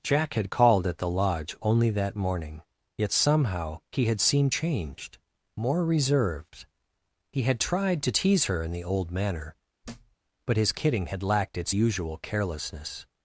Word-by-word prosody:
Jack 150 +2 +1
had 110 -5 -2
called 115 -7 +5
at 90 - -3
the 90 - -3
lodge 90 -4 -1
only 115 +2 +3
that 100 -1 -2
morning 90 -6 -4 0.4
yet 105 - -1
somehow 90 - +2
he 130 - 0
had 110 -3 0
seemed 140 +4 +4
changed, 120 - -3 0.4
more 140 +10 0
reserved. 140 - 0 0.7
He 135 -2 -2
had 130 -1 0
tried 180 -3 0
to - - +1
tease 195 0 +4
her 90 -4 -2
in 80 +1 -6
the 85 0 -6
old 95 -1 -3
manner, 90 -4 -4 0.9
but 120 -3 0
his 110 - +4
kidding 115 - -1
had 95 0 -7
lacked 105 -1 0
its 85 +3 -1
usual 95 -7 0
carelessness. 80 -6 -5
100 Hz, 160 wpm, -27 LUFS, 90-130 Hz, 0.9 s, called